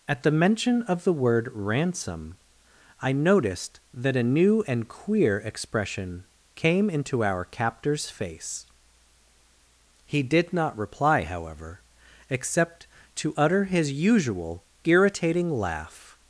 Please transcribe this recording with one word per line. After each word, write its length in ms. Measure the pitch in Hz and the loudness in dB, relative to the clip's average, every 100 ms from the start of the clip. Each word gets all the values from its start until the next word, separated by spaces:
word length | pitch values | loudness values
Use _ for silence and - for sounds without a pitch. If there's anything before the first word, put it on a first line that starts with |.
| - | -6
At 160 | 135 | 0
the 80 | 156 | 2
mention 520 | 156 180 220 247 240 | 4 4 4 2 0
of 200 | 226 175 | 0 0
the 100 | 196 | 0
word 360 | 160 123 117 117 | 2 2 2 0
"ransom" 840 | 110 101 117 180 175 - 82 80 87 _ _ _ _ - _ | -6 -2 0 0 -2 -8 -8 -12 -16 _ _ _ _ -20 _
I 100 | 131 | -2
noticed 680 | 139 160 202 110 87 - - _ | 0 4 4 2 -4 -12 -16 _
that 220 | 123 135 | -4 0
a 80 | 131 | 2
new 400 | 117 143 190 220 170 | 2 4 4 2 0
and 200 | 120 113 | -4 -4
queer 520 | - - 214 135 101 | -10 -2 2 2 2
expression 880 | 110 - - 117 98 - 92 90 95 _ _ | -4 -10 -4 -4 -4 -6 -8 -10 -16 _ _
came 340 | - 160 180 208 | -2 0 2 0
into 340 | 156 135 123 | -2 -2 0
our 220 | 104 92 | 0 -2
captor's 640 | 90 - 117 - 147 147 - | -6 -4 -4 -2 -4 -4 -6
face. 580 | - 92 80 - - - _ _ _ _ _ _ _ _ _ _ _ _ _ _ | -8 -10 -10 -12 -14 -16 _ _ _ _ _ _ _ _ _ _ _ _ _ _
He 160 | 147 | -4
did 300 | 127 156 170 | 2 0 0
not 260 | 175 156 107 | -2 -2 -4
reply, 460 | 104 - 147 147 | -8 0 2 2
however, 580 | 80 87 80 78 80 92 _ _ - - _ | 0 -8 -10 -14 -16 -16 _ _ -20 -20 _
except 580 | 131 - 175 165 - - - _ - | -8 -2 0 -2 -4 -20 -20 _ -6
to 200 | 156 151 | -6 0
utter 280 | 151 190 | 2 2
his 280 | 196 180 151 | 2 0 0
usual 720 | 139 185 233 131 92 82 85 _ _ | 0 4 4 2 -4 -6 -10 _ _
irritating 680 | 165 175 196 196 165 170 175 | 4 6 4 2 -2 0 -2
laugh. 640 | 135 92 78 78 - - - | -2 -2 -4 -10 -18 -20 -20